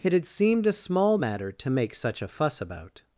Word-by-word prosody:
It 185 -1 +1
had 180 -3 +3
seemed 215 +3 +2
a 210 - +4
small 200 +1 +2
matter 100 - -2
to 100 +7 -9
make 125 -4 0
such 120 -3 -4
a 100 - -7
fuss 150 +3 -2
about. 85 -2 -12
155 Hz, 225 wpm, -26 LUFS, -, -, a